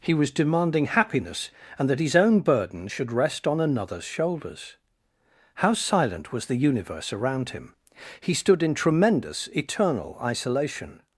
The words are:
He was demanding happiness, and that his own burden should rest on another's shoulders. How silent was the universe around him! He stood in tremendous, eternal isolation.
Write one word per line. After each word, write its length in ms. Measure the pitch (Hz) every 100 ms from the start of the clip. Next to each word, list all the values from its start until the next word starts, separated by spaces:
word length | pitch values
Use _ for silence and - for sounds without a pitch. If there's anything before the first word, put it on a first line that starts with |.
He 140 | -
was 160 | 160 147
demanding 540 | - 151 165 175 156 143
happiness, 640 | - - 135 - - - - - -
and 100 | 139
that 120 | 135
his 160 | 156
own 260 | 170 214 214
burden 460 | 165 127 87 90
should 260 | 95 - 123
rest 340 | 117 151 -
on 140 | 160 156
another's 460 | 160 123 95 87
shoulders. 720 | - - 165 170 82 - - - _ _ _ _ _ _ _
How 180 | - 190
silent 580 | 226 - 196 131 87 -
was 140 | 120
the 100 | -
universe 560 | 123 147 123 92 80 -
around 380 | 101 127 131 123
him! 260 | - - _ _ - - -
He 120 | -
stood 300 | 160 - 180
in 120 | 160
tremendous, 760 | 147 170 160 214 170 78 76 -
eternal 680 | - - - 190 123 69 -
isolation. 800 | 120 117 127 131 147 - 80 82 _